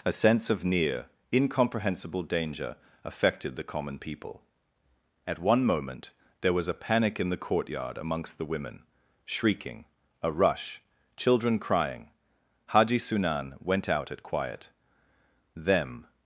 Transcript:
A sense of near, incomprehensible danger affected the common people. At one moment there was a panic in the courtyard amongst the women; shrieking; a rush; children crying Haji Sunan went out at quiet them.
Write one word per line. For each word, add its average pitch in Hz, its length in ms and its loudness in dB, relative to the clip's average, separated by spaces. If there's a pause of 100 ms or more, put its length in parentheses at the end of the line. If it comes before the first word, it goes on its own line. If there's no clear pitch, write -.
A 95 80 2
sense 110 380 4
of 95 160 0
near, 78 400 2 (260)
incomprehensible 113 920 0
danger 76 520 -4 (280)
affected - 520 0
the - 80 -8
common 71 360 -6
people. - 420 -12 (840)
At 85 120 -6
one 117 260 2
moment 69 460 -2 (300)
there 92 120 2
was 87 140 0
a 87 60 -2
panic 113 460 0
in 90 100 -2
the 90 80 -2
courtyard 67 600 -4
amongst 80 400 -6
the 80 80 -6
women; 73 380 -8 (420)
shrieking; 65 600 0 (380)
a 82 80 0
rush; 82 500 2 (340)
children 117 440 4
crying 69 500 0 (580)
Haji 110 300 4
Sunan 78 640 0
went 95 280 0
out 76 220 -2
at 65 120 -12
quiet 65 460 -6 (880)
them. 78 520 0 (180)